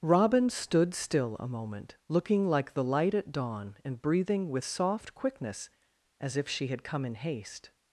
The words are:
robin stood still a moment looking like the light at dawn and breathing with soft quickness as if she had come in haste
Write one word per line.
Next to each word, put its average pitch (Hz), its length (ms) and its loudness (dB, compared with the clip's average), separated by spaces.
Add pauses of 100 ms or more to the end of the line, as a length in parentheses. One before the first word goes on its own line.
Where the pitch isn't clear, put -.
robin 220 460 6
stood 175 460 2
still 123 440 -2
a 120 80 -6
moment 110 480 -8 (120)
looking 196 400 2
like 143 260 2
the 139 100 0
light 147 300 2
at 196 180 -2
dawn 110 540 -6
and 127 160 -6
breathing 180 480 0
with 131 160 -2
soft - 500 -2
quickness - 560 -6 (520)
as 135 160 -4
if 143 100 -2
she 135 220 -4
had 127 160 -4
come 139 200 -4
in 117 100 -4
haste 120 560 -8 (220)